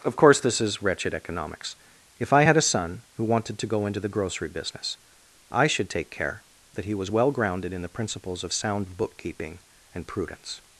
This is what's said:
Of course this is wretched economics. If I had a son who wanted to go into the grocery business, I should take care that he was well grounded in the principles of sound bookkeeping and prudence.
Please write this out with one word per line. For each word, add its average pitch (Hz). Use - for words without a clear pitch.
Of 127
course 147
this 123
is 107
wretched 95
economics. 82
If 120
I 143
had 151
a 156
son 90
who 113
wanted 110
to 120
go 107
into 101
the 101
grocery 95
business, -
I 131
should 110
take 85
care 80
that 90
he 104
was 95
well 113
grounded 95
in 90
the 87
principles 92
of 87
sound 101
bookkeeping 85
and 85
prudence. -